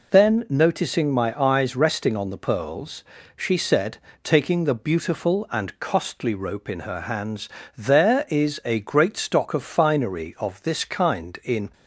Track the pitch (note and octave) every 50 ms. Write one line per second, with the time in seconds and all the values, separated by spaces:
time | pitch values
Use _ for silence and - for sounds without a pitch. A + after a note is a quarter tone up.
0 | _ _ - F#3+ G#3 G#3+ A3 A3+ - - C#3 C3+ D#3 E3+ E3 - F3+ - - E3+
1 | D3+ D3 C3+ B2 A#2 A2+ A2+ D3+ C#3 C3+ C3+ C3+ C3+ B2 - B2+ D3 D#3 - -
2 | - C3+ A2 G#2 G2 F#2+ G2 F#2+ - - A2+ F2+ E2 D2+ D#2+ - C#3+ D#3 - -
3 | _ - - - - - _ - - - F#3 F3 - - - A2 F#2+ A2 - -
4 | _ - - _ _ - D#3+ D3+ C#3 - F3 F3 E3+ D3 B2 A2+ _ D3 D#3+ E3+
5 | - - D#3+ - - E3+ F3+ G3+ A3 _ A2+ A2 G2+ F#2 - _ - - - C#3+
6 | - - - _ - A#2+ G#2+ F#2+ F#2+ F2+ G2 G#2 _ - G2 F2 D#2+ G#2 F#2 E2+
7 | D#2+ F#2+ A#2 G#2 G#2 A2 A2 G#2 - - - - - - _ - G2+ C3 C#3 D3+
8 | E3+ G#3+ B3 C4+ - - D#3+ D3 D3 D3 C#3+ - _ B2 A#2 A2 G2+ - - D3
9 | D#3+ G#3 - - - - - D3+ B2 - - C#3+ - - - - D#3+ D3+ D#3 D3
10 | B2+ G2+ F#2 E2+ D#2+ E2 - - A2+ G2 F#2 - - D#3+ D#3+ - - - - -
11 | F#3 E3 A#2 F2 D#2+ F2+ F2+ - _ - A#2+ G#2+ G2+ G#2 _ _ _